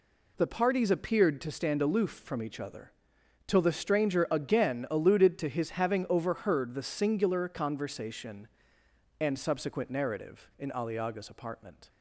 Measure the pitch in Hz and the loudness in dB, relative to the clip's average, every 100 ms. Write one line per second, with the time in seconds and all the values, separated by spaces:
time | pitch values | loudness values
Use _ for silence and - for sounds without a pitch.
0 | _ _ _ - 165 - 240 254 214 196 | _ _ _ -2 -2 2 2 4 2 0
1 | - 220 180 139 160 - 160 147 143 208 | 2 4 4 4 -8 -4 -2 2 2 2
2 | 196 - - 127 110 - 101 107 - _ | 0 -4 -8 -6 -6 -8 -10 -10 -18 _
3 | _ _ _ _ - 196 170 151 - 208 | _ _ _ _ 0 2 2 0 0 2
4 | 214 180 170 156 139 220 180 120 127 156 | 2 2 2 0 2 2 2 0 -2 2
5 | 165 208 185 160 151 143 156 - 180 196 | 4 8 6 4 -4 -2 -4 -2 0 0
6 | 180 180 170 170 214 156 123 127 - - | 0 0 0 -2 0 0 0 -6 -8 -2
7 | 208 214 190 180 175 - 147 143 143 - | 0 2 2 0 -4 -4 -4 -2 -6 -6
8 | 110 - 117 101 107 _ _ _ _ _ | -8 -8 -12 -12 -16 _ _ _ _ _
9 | _ _ 151 135 - 143 143 131 127 135 | _ _ -2 -2 -2 -2 -4 -6 -6 -2
10 | 139 101 98 101 - _ 135 127 117 113 | -2 -4 -8 -18 -20 _ -8 -6 -6 -4
11 | 113 110 - - 117 113 98 - - _ | -6 -6 -14 -12 -12 -12 -16 -20 -20 _